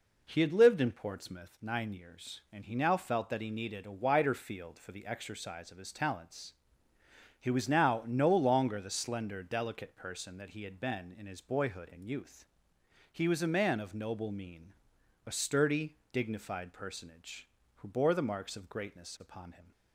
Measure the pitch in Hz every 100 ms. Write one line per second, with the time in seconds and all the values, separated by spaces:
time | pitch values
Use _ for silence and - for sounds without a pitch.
0 | _ _ - 156 160 185 240 190 123 -
1 | 104 95 - 90 87 _ 110 117 110 95
2 | 87 85 - - _ 104 104 120 156 185
3 | - 117 107 110 110 110 113 101 101 95
4 | 127 147 143 120 - 98 85 - - 95
5 | 101 113 - 101 107 85 87 87 95 -
6 | 151 98 82 - - _ _ _ _ _
7 | _ - - _ 127 123 123 156 143 113
8 | 113 123 156 190 127 131 127 104 95 -
9 | - 117 110 98 92 117 117 104 101 -
10 | 92 90 - 92 98 107 101 95 127 107
11 | 87 92 101 92 _ 131 139 92 85 85
12 | 98 135 92 - - _ _ _ _ _
13 | _ - 170 165 170 170 208 113 104 107
14 | 107 110 110 101 92 85 87 - _ _
15 | _ _ - - - 139 151 147 156 _
16 | _ 127 110 107 - 92 90 - 98 -
17 | - 82 - - - _ _ _ 104 123
18 | 147 175 127 98 95 107 92 113 101 -
19 | 87 - - 95 90 85 87 _ _